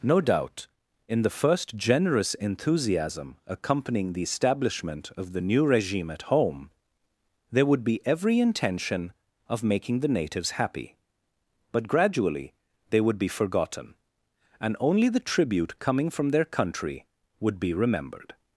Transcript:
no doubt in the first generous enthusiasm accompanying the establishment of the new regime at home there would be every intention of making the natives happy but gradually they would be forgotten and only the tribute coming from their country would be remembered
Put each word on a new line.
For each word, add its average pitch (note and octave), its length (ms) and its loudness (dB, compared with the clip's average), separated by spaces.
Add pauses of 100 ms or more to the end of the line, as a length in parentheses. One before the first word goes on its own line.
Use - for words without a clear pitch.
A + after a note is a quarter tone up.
no D3+ 160 6
doubt F2+ 460 0 (420)
in A2+ 140 0
the G#2+ 80 2
first - 460 0
generous A#2+ 580 2
enthusiasm F2+ 1120 -2
accompanying G#2 680 -2
the F2 100 -4
establishment G#2 920 -2
of F2+ 180 -10
the F2+ 80 -2
new A2 260 2
regime G2 440 0
at - 200 -12
home E2 400 0 (840)
there C3 140 4
would C#3 180 2
be A2+ 220 0
every F#3+ 340 2
intention F#2+ 720 -2 (380)
of A#2 120 -2
making A2+ 380 0
the D3+ 80 0
natives F2 440 -2
happy - 440 -4 (800)
but A2+ 120 0
gradually G2+ 680 2 (380)
they A2 100 4
would A2 160 2
be F#2+ 120 0
forgotten F2+ 680 -2 (680)
and A2 180 -2
only G#3 300 4
the A#3+ 100 0
tribute G#2 600 0
coming C#3 320 0
from C#3+ 180 -2
their D3+ 160 2
country E2 600 -4 (320)
would G#2 200 -2
be F2+ 140 -2
remembered F2+ 640 -4 (200)